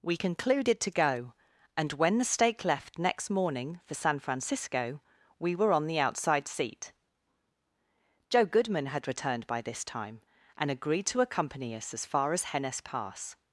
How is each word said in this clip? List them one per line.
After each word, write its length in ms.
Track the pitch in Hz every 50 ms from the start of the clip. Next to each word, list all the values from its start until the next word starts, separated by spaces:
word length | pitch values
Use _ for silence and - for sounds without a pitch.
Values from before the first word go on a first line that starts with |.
We 160 | - 170 170
concluded 640 | - - 185 170 - - 254 262 277 254 240 226 -
to 100 | - -
go, 420 | - - 160 147 131 120 120 123 - _ _ _ _ _ _ _ _
and 160 | - 156 147 165
when 240 | 143 165 170 208
the 80 | 240 254
stake 380 | - - - 233 233 226 - -
left 360 | 180 147 143 - - - -
next 300 | 170 180 - - - -
morning 520 | 202 190 185 170 143 123 123 147 170 170 _
for 100 | - 147
San 240 | - - 160 147 139
Francisco 840 | - - 131 131 - - 277 - - - - 127 120 117 143 147 _ _ _ _ _ _ _ _
we 160 | 160 175 175
were 180 | 175 214 214 180
on 140 | 151 151
the 120 | 156 165 156
outside 480 | 139 123 - - - 170 151 143 139
seat. 460 | - - - 143 110 - _ - - _ _ _ _ _ _ _ _ _ _ _ _ _ _ _ _ _ _ _ _ _ _ _ _ _ _ _ _
Joe 160 | - 240 226
Goodman 420 | 165 - 220 240 226 202 160 139
had 200 | 135 135 147 -
returned 400 | - 127 - - 139 123 117 110
by 140 | - 120 117
this 240 | 117 123 113 - -
time 360 | - - 120 107 104 113 110 _ _ _ _ _ _ _
and 120 | - 151 143
agreed 380 | 135 127 - 147 156 185 202
to 140 | - - 247
accompany 540 | 247 247 - 190 160 139 - 135 131 117 113
us 180 | 113 - - -
as 120 | 110 -
far 280 | - - 143 139 147 165
as 100 | 170 -
Henness 360 | - - 143 139 131 - -
Pass. 560 | _ - - 123 107 95 - - - - - _ _ _